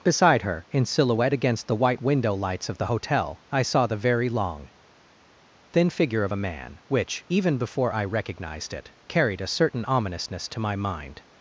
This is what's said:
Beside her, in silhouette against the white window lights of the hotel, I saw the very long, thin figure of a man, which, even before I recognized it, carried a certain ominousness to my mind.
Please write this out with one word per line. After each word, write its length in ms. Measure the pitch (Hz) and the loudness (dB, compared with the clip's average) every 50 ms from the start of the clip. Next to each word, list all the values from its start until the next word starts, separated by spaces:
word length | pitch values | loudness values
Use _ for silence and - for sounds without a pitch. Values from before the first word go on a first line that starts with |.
| _ | _
Beside 380 | 180 160 - 185 170 143 113 | 2 4 6 6 6 6 4
her, 240 | 92 101 85 80 - _ | 2 -2 -4 -6 -8 _
in 140 | - 139 127 | 0 0 0
silhouette 480 | - - - 143 123 117 110 120 135 143 | 2 2 2 4 4 4 2 2 2 2
against 340 | 127 135 127 117 110 - | 2 2 0 0 0 -2
the 80 | - 117 | -4 0
white 260 | 107 127 127 127 - | 2 2 2 2 0
window 320 | 117 131 147 135 113 110 101 | 0 0 2 2 2 0 0
lights 360 | 98 98 92 92 92 - - | 0 -2 -2 -4 -4 -6 -8
of 100 | 98 - | -4 -4
the 80 | 104 | -2
hotel, 580 | 92 117 110 - - 147 127 87 73 - - _ _ | -2 -2 -4 0 0 0 0 0 -2 -8 -12 _ _
I 120 | - 135 123 | -2 -2 0
saw 220 | - - 143 123 | 2 2 2 2
the 120 | 110 113 | 2 -2
very 320 | 104 104 123 123 117 123 123 | 0 0 0 2 2 0 0
long, 400 | 113 113 101 90 80 73 71 69 _ - - - _ _ _ _ _ _ _ _ _ _ _ _ _ _ _ _ - | 0 0 -2 -2 -4 -8 -14 -18 _ -20 -20 -20 _ _ _ _ _ _ _ _ _ _ _ _ _ _ _ _ 2
thin 160 | 170 175 175 | 4 4 4
figure 340 | - - 175 131 110 110 101 | 4 2 0 2 2 0 0
of 100 | 95 | 0
a 60 | 101 | -2
man, 420 | 98 101 92 80 69 64 62 76 - _ _ | -2 -4 -4 -6 -8 -12 -14 -16 -18 _ _
which, 360 | 139 120 98 - - - - _ | 0 0 0 0 -6 -10 -4 _
even 280 | 175 202 185 175 147 | 0 2 2 2 2
before 360 | 120 120 110 - - 127 117 | 0 -2 -4 0 0 0 0
I 120 | 92 110 104 | 0 -2 -2
recognized 720 | 98 104 110 101 - 92 - 92 78 78 78 - - - | 0 -2 -2 -2 -4 -8 -8 -10 -10 -10 -10 -10 -10 -10
it, 160 | 73 - - - _ _ | -12 -12 -14 -20 _ _
carried 340 | - - 170 147 113 95 87 | -2 0 2 2 2 0 -2
a 60 | 95 | -4
certain 380 | - - - 165 - - 123 110 | -6 2 2 2 2 2 -4 -2
ominousness 640 | - 131 127 107 95 85 82 - - 98 85 - - | 0 0 0 0 -2 -4 -6 -8 -8 -8 -10 -10 -8
to 120 | - 117 | -6 -4
my 140 | 110 104 101 | -4 -2 -2
mind. 480 | 98 101 98 90 78 71 67 67 - - _ _ _ | -2 -2 -4 -4 -6 -10 -14 -16 -18 -20 _ _ _